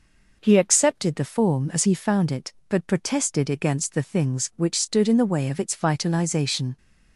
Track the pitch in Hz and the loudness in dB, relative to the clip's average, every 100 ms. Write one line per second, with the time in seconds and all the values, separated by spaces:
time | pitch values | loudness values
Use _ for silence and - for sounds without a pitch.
0 | _ _ _ _ - 202 185 - 294 - | _ _ _ _ 4 4 6 2 2 0
1 | 180 151 143 - 214 135 143 170 202 185 | -4 -4 -6 0 0 0 -2 0 0 0
2 | - 202 160 135 - - _ 190 - 180 | 0 0 0 -4 -10 -20 _ -4 -2 -4
3 | - 285 - - 143 143 156 139 - 160 | -2 -4 -2 -2 -2 -2 -2 -2 -4 -4
4 | 135 196 135 127 - - 170 - - 220 | -2 -2 0 -2 -6 -4 -4 -2 -2 0
5 | 214 233 226 165 135 139 185 - 165 151 | 2 2 2 0 -2 -4 -6 -2 0 0
6 | 175 170 170 160 139 - 127 131 _ _ | 0 0 0 0 -2 -2 -6 -8 _ _
7 | _ | _